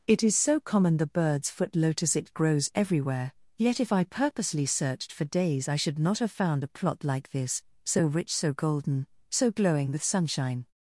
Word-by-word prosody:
It 220 Hz, 0 st, +5 dB
is 215 Hz, -4 st, +5 dB
so 300 Hz, +1 st, +5 dB
common, 190 Hz, -, +3 dB
the 160 Hz, -, +1 dB
bird's 150 Hz, -2 st, 0 dB
foot 180 Hz, 0 st, -4 dB
lotus, 160 Hz, 0 st, +2 dB
it 155 Hz, -, -4 dB
grows 155 Hz, -3 st, +2 dB
everywhere; 135 Hz, -10 st, -1 dB, 0.2 s
yet 240 Hz, +2 st, +2 dB
if 235 Hz, -4 st, 0 dB
I 190 Hz, -2 st, +4 dB
purposely 190 Hz, -, -1 dB
searched 135 Hz, -1 st, -1 dB
for 160 Hz, -, -4 dB
days 150 Hz, -4 st, -1 dB
I 145 Hz, -, 0 dB
should 150 Hz, +1 st, -1 dB
not 180 Hz, +7 st, +2 dB
have 230 Hz, -4 st, -1 dB
found 160 Hz, -8 st, -1 dB
a 140 Hz, -, -6 dB
plot 165 Hz, 0 st, -4 dB
like 135 Hz, -1 st, -3 dB
this, 130 Hz, -2 st, -2 dB, 0.2 s
so 185 Hz, -5 st, +2 dB
rich, 160 Hz, +3 st, -1 dB
so 155 Hz, -5 st, +1 dB
golden, 145 Hz, -2 st, -2 dB, 0.2 s
so 250 Hz, -3 st, +3 dB
glowing 160 Hz, -10 st, +1 dB
with 155 Hz, +1 st, -4 dB
sunshine. 135 Hz, -10 st, -1 dB
160 Hz, 195 wpm, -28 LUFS, 145-195 Hz, 0.2 s, It